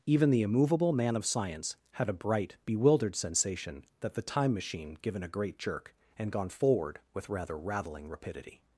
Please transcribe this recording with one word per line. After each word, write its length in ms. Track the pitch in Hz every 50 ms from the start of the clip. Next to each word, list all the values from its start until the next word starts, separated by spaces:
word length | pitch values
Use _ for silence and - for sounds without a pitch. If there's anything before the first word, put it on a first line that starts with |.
| _
Even 240 | - 147 147 151 143
the 100 | 131 117
immovable 520 | 107 101 107 127 147 147 165 160 175 170 156
man 220 | 123 117 120 117
of 100 | 110 101
science 500 | - - 123 101 90 80 80 78 - - _ _ _
had 180 | - - 127 107
a 40 | 95
bright, 440 | 85 - 104 110 107 95 - - _ _
bewildered 500 | - 110 107 120 143 156 143 113 101 90
sensation 720 | - - 87 82 - - 101 92 - - 85 71 69 - _ _ _
that 160 | - 110 -
the 60 | 117
Time 320 | - - - 143 139 135 117
Machine 440 | 98 - - - 87 78 76 80 -
given 220 | - 113 95 101 90
a 40 |
great 300 | 85 - 101 104 95 82
jerk, 380 | - - 104 82 - _ - _ _ _ _ _
and 140 | - 110 107
gone 180 | 98 104 95 90
forward 500 | - - 139 135 131 98 78 76 73 - _ _ _
with 160 | 98 - -
rather 280 | 104 92 85 - 82
rattling 520 | 76 80 98 104 101 95 85 76 73 73 78
rapidity. 540 | 80 - - 95 82 69 - - - _ _ _ _